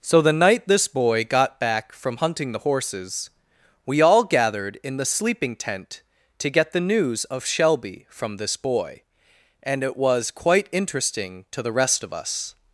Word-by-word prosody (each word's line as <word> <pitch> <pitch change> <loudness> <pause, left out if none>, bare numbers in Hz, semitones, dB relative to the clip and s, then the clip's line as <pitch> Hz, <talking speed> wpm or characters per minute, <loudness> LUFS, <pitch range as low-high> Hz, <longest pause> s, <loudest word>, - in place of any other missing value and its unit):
So 165 - +6
the 155 -1 +5
night 185 +8 +5
this 200 +1 +5
boy 120 -4 +1
got 135 +3 +1
back 110 -2 -2
from 130 -3 -6
hunting 150 -4 -3
the 110 - -5
horses, 120 -9 -3 0.6
we 135 +4 0
all 215 +9 +8
gathered 105 - 0
in 135 -1 -8
the 135 - -3
sleeping 140 - -1
tent 95 -1 -8 0.4
to 145 - -2
get 155 +1 +2
the 180 - 0
news 175 - 0
of 130 -1 -8
Shelby 155 - 0
from 105 -4 -8
this 105 -1 -2
boy, - - -4 0.6
and 135 0 -3
it 130 0 -4
was 125 -3 +1
quite 195 +4 +2
interesting 135 - -3
to 130 - -6
the 120 -1 -4
rest 130 +1 +3
of - - -11
us. - - -5
135 Hz, 175 wpm, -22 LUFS, 115-160 Hz, 0.6 s, all